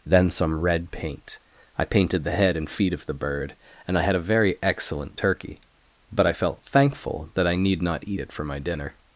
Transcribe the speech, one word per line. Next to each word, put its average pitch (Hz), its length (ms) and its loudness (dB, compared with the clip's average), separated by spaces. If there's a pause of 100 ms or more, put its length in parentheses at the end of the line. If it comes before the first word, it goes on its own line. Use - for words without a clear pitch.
Then 90 260 6
some 80 280 2
red 85 320 0
paint - 480 -8 (380)
I 82 80 0
painted 90 380 2
the 73 80 -2
head 92 260 2
and 78 120 -4
feet 92 240 0
of 82 120 -8
the 78 80 -6
bird, 71 420 -4 (320)
and 90 100 0
I 85 60 2
had 95 120 2
a 90 40 0
very 101 420 2
excellent 80 560 -4
turkey, - 460 -4 (500)
but 90 160 2
I 87 60 2
felt - 300 -2
thankful 139 720 0
that 90 120 2
I 87 80 2
need 92 260 2
not 85 260 -2
eat 98 140 -4
it - 140 -8
for 85 120 -8
my 71 140 -6
dinner. 73 360 -6 (200)